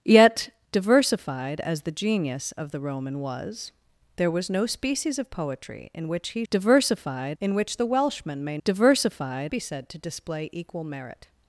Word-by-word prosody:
Yet, 225 Hz, +2 st, +9 dB, 0.2 s
diversified 205 Hz, -, +3 dB
as 165 Hz, -2 st, -3 dB
the 165 Hz, -, -5 dB
genius 155 Hz, -7 st, -2 dB
of 155 Hz, -2 st, -9 dB
the 150 Hz, -, -6 dB
Roman 135 Hz, -1 st, -6 dB
was, 140 Hz, -, -8 dB, 0.4 s
there 175 Hz, -1 st, +1 dB
was 180 Hz, +3 st, -2 dB
no 190 Hz, +3 st, +1 dB
species 275 Hz, +4 st, -2 dB
of 265 Hz, -, -5 dB
poetry 140 Hz, -6 st, -8 dB
in 165 Hz, -1 st, -8 dB
which 170 Hz, +1 st, -4 dB
he 230 Hz, 0 st, -4 dB
diversified 200 Hz, -, +3 dB
in 200 Hz, 0 st, 0 dB
which 210 Hz, 0 st, -1 dB
the 240 Hz, -, 0 dB
Welshman 235 Hz, -, -1 dB
may 150 Hz, 0 st, -5 dB
diversified 200 Hz, -, +3 dB
be 240 Hz, -, -3 dB
said 140 Hz, -, -8 dB
to 170 Hz, -, -13 dB
display 155 Hz, -1 st, -8 dB
equal 170 Hz, -1 st, -9 dB
merit. 135 Hz, -5 st, -12 dB
170 Hz, 160 wpm, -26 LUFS, 145-225 Hz, 0.4 s, Yet